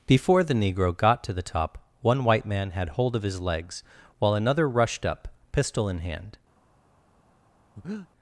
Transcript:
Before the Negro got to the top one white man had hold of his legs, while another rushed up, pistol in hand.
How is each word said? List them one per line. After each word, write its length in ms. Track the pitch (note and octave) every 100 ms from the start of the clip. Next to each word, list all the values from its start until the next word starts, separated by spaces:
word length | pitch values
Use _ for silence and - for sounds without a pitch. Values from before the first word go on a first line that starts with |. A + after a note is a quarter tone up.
| -
Before 360 | C3 - F#3
the 120 | E3
Negro 420 | A#2 G2+ F#2 F#2 E2+
got 260 | G#2+ A#2+
to 80 | -
the 100 | F#2
top 340 | - E2+ D#2+ - _ _
one 220 | A#2 C3+
white 220 | A#2+ A2
man 260 | G#2+ G2+ G2
had 180 | F2+ F2
hold 260 | - B2
of 60 | A#2
his 180 | G2+ F#2
legs, 440 | F2+ E2 F2 - _ - - _
while 160 | G#2
another 340 | G#2 A2 D3 D3
rushed 380 | A#2+ A#2 -
up, 220 | F2+ D#2+ - - _
pistol 360 | - C3+ - G#2
in 120 | F2
hand. 400 | E2+ D#2+ G2 - _ _ _ _ _ _ _ _ _ _ _ _ _ G#2+ D#3 G#3+ F3 _